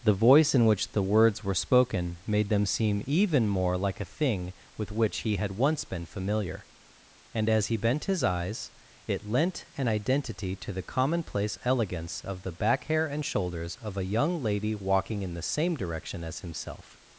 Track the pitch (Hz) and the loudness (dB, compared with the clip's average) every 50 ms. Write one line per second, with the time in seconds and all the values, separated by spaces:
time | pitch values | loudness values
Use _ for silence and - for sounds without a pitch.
0 | - 110 101 95 113 120 135 156 156 - - 127 117 110 107 - - - - 107 | 4 2 2 6 6 8 8 8 6 6 4 4 6 6 4 2 0 -2 0 0
1 | 95 95 104 110 113 113 110 - - 98 95 - - - 127 123 127 - - 92 | 0 4 6 6 6 6 4 0 -4 -2 -2 -2 0 4 4 4 4 4 0 -2
2 | 87 87 87 85 - 110 104 104 107 98 107 101 104 101 - - 113 107 101 101 | -2 -2 -4 -6 -4 0 2 2 2 2 2 2 2 0 0 0 0 2 2 0
3 | - - 143 175 208 185 165 131 113 104 101 95 92 90 90 92 95 98 - - | 0 0 2 2 2 4 4 2 2 2 2 2 2 2 2 2 0 -2 -2 -4
4 | 101 - - - 156 135 107 92 90 90 - - - - - - 107 - 104 110 | -8 -8 -4 -2 0 0 0 0 -2 -6 -8 -10 -20 -16 -6 -6 -6 -4 0 0
5 | 113 101 - - - 110 104 90 107 95 95 101 123 147 156 - - - - 85 | 0 0 0 -2 -2 0 0 0 0 -2 0 0 0 0 0 -2 -4 -6 -6 -6
6 | 87 - - 98 92 98 107 110 101 82 82 98 - - - - - - - - | -6 -6 -6 -4 -2 0 0 0 -2 -2 -6 -8 -12 -18 -20 -20 -20 -20 -20 -20
7 | - - - - - - - 113 110 110 110 110 104 - 117 107 110 117 127 151 | -20 -20 -20 -20 -20 -6 -2 0 2 2 2 2 2 0 -2 0 0 0 0 0
8 | - - 196 170 135 98 90 87 87 92 113 - - - - - - - - - | -2 -2 -2 0 0 0 0 0 -2 -4 -4 -6 -10 -14 -18 -20 -20 -20 -20 -14
9 | - - 101 92 107 104 110 131 165 190 - - - - - - 135 120 110 110 | -4 -4 -4 -4 -2 0 0 2 2 0 -2 -6 -16 -12 -6 -2 0 0 0 0
10 | 104 - 135 143 - - 104 - 104 92 95 - - - 90 92 87 - - 127 | 0 0 0 0 0 -4 -8 -4 -4 -4 -4 -4 -6 -6 -4 -4 -6 -4 -2 0
11 | 131 143 165 170 160 - - 104 104 107 - - - 123 131 127 110 90 92 82 | 0 0 0 -2 -4 -4 -2 -2 -2 -2 -4 -4 -2 0 0 0 0 -2 -2 -6
12 | 82 85 - - - 98 95 92 - 92 82 - 104 107 127 - - - 156 156 | -6 -6 -10 -10 -8 -8 -8 -6 -6 -8 -4 -2 0 0 0 0 -2 -2 -2 -2
13 | 160 147 143 151 147 - - 110 92 90 85 82 85 85 - - 123 107 92 98 | -2 -2 -4 -6 -6 -2 -2 -2 -2 -2 -2 -4 -6 -6 -8 -8 -8 -6 -4 -4
14 | 92 92 101 113 135 170 180 165 131 110 104 101 104 107 110 98 98 95 95 95 | -2 0 0 0 0 0 0 -2 0 0 0 0 0 -2 -2 -2 0 2 2 2
15 | - - 110 104 98 92 85 85 80 - - - 160 180 170 123 95 85 82 82 | 2 0 -4 -4 -4 -4 -4 -6 -6 -4 -2 -2 0 0 0 -2 -4 -4 -4 -6
16 | - - - 87 85 80 80 - - 87 78 - - - 73 - - - - - | -6 -8 -8 -6 -6 -6 -8 -8 -8 -8 -8 -8 -10 -10 -12 -12 -16 -20 -20 -20
17 | - - - | -20 -20 -20